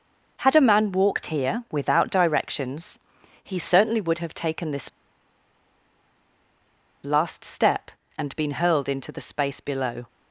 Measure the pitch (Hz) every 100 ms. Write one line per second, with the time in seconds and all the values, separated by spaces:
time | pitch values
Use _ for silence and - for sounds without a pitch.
0 | _ _ _ - 269 311 254 208 214 185
1 | 196 - - 156 131 247 - 151 139 147
2 | - 190 170 151 - - 127 143 - -
3 | _ _ _ _ - 185 - 180 220 233
4 | 165 165 170 - 165 156 160 139 - _
5 | _ _ _ _ _ _ _ _ _ _
6 | _ _ _ _ _ _ _ _ _ _
7 | 147 147 170 - - - 196 139 - -
8 | _ - 147 - 151 139 175 156 139 135
9 | 131 143 - - 139 - - 135 127 123
10 | 123 _ _